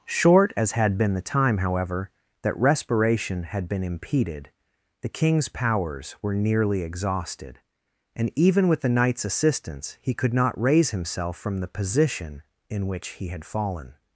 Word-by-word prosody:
Short 190 Hz, +5 st, +6 dB
as 110 Hz, -3 st, +1 dB
had 105 Hz, -4 st, +2 dB
been 105 Hz, -2 st, +2 dB
the 95 Hz, -, -3 dB
time, 130 Hz, -1 st, +1 dB
however, 90 Hz, 0 st, -2 dB, 0.3 s
that -, -, -2 dB
respiration 115 Hz, -, +2 dB
had 90 Hz, 0 st, -6 dB
been 95 Hz, -2 st, -3 dB
impeded, 85 Hz, -, -3 dB, 0.5 s
the -, -, -5 dB
king's 160 Hz, -3 st, +1 dB
powers 95 Hz, -, -3 dB
were 105 Hz, -1 st, -2 dB
nearly 105 Hz, -2 st, +1 dB
exhausted, 90 Hz, -6 st, -5 dB, 0.6 s
and 115 Hz, 0 st, -2 dB
even 185 Hz, +5 st, +5 dB
with 160 Hz, -3 st, +2 dB
the 130 Hz, -, +1 dB
knight's 120 Hz, -1 st, +2 dB
assistance 100 Hz, -, -1 dB
he 130 Hz, -, -2 dB
could 125 Hz, -1 st, -1 dB
not 125 Hz, -2 st, +1 dB
raise 145 Hz, +5 st, +4 dB
himself 90 Hz, -2 st, -4 dB
from 100 Hz, -2 st, -5 dB
the 90 Hz, -1 st, -4 dB
position 95 Hz, -, -1 dB, 0.3 s
in 100 Hz, -3 st, -4 dB
which 95 Hz, -1 st, -6 dB
he 95 Hz, -, -9 dB
had 85 Hz, -3 st, -9 dB
fallen. 90 Hz, -12 st, -5 dB
100 Hz, 155 wpm, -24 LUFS, 90-125 Hz, 0.6 s, Short